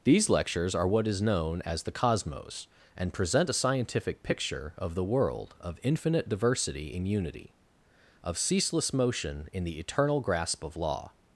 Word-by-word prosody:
These 215 +2 +7
lectures 90 +1 +2
are 85 +2 +2
what 110 +3 +3
is 105 -2 0
known 90 -6 +1
as 85 -2 -4
the - - -6
Cosmos, - - -1 0.3
and 90 -1 -3
present 100 - +3
a - - +1
scientific 130 -2 0
picture - - -3
of 85 - -6
the 95 - 0
world 120 +9 0
of 85 -2 -10
infinite 160 +4 +1
diversity 105 - 0
in 90 0 -4
unity; 100 -2 -3 0.7
of 85 0 -5
ceaseless 170 - +3
motion 120 - 0
in 95 -1 -4
the 85 -2 -6
eternal 140 - +2
grasp 85 -10 -1
of - - -9
law. - - -4
95 Hz, 165 wpm, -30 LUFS, 85-130 Hz, 0.7 s, These